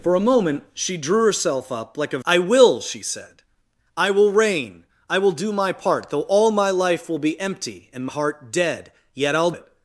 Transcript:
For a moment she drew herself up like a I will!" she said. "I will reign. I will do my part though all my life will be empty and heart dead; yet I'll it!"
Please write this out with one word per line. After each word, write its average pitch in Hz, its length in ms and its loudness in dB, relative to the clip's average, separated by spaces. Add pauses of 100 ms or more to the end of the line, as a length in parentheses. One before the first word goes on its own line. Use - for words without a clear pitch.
For 175 140 0
a 180 40 2
moment 202 440 0 (100)
she - 240 -8
drew 170 280 -2
herself 160 460 -2
up 113 260 -10
like 147 160 -4
a 143 100 -6
I 175 140 4
will!" 185 420 6
she - 220 -12
said. - 400 -14 (540)
"I 185 140 0
will 202 220 4
reign. 165 540 0 (240)
I 175 80 2
will 196 140 4
do 185 200 -4
my 196 200 0
part 165 380 -2
though 147 120 -2
all 214 300 2
my 202 180 0
life 180 400 -2
will 160 80 -4
be 156 200 -2
empty 180 540 -8
and 127 160 -10
heart 143 440 -6
dead; 143 400 -4 (220)
yet 143 220 -2
I'll 170 160 2
it!" - 200 -14 (140)